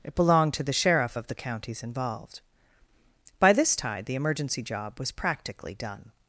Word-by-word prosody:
It - - -13
belonged 165 -4 +5
to 150 - -4
the 140 0 -3
sheriff 150 -7 +3
of 120 0 -8
the - - -6
counties 115 -2 -9
involved. 120 -1 -7 1.0
By 190 +1 +8
this 305 +6 +4
tide 105 -1 -5
the 130 - -5
emergency 145 -2 -2
job 105 -1 -8
was 130 -2 -4
practically - - -5
done. - - -11
130 Hz, 170 wpm, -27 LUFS, 115-155 Hz, 1.0 s, By